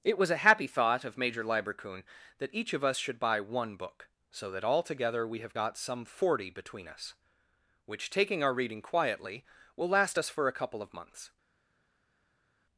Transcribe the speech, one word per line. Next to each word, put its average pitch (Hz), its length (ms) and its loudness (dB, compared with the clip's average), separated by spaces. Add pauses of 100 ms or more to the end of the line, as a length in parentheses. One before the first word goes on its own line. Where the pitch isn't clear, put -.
It 175 140 4
was 180 140 4
a 165 60 4
happy 202 280 8
thought 123 400 2
of 117 120 -10
Major 120 260 -2
Leiberkuhn 104 600 -2 (360)
that 135 140 -8
each 226 200 -4
of 139 100 -2
us 135 140 2
should 120 240 -6
buy 113 200 2
one 110 360 -4
book, - 320 -12 (240)
so 101 200 -10
that 95 120 -6
altogether 120 640 0
we 113 120 -6
have 113 140 -12
got 110 240 -2
some 120 300 -8
forty 120 460 0
between 92 360 -14
us; - 280 -14 (720)
which, - 240 -8
taking 196 320 2
our 135 100 4
reading 113 300 -2
quietly, 117 600 -2 (320)
will 170 140 -2
last 196 300 4
us 160 120 0
for 143 180 0
a 127 60 2
couple 120 280 -6
of 98 120 -10
months. - 380 -14 (1500)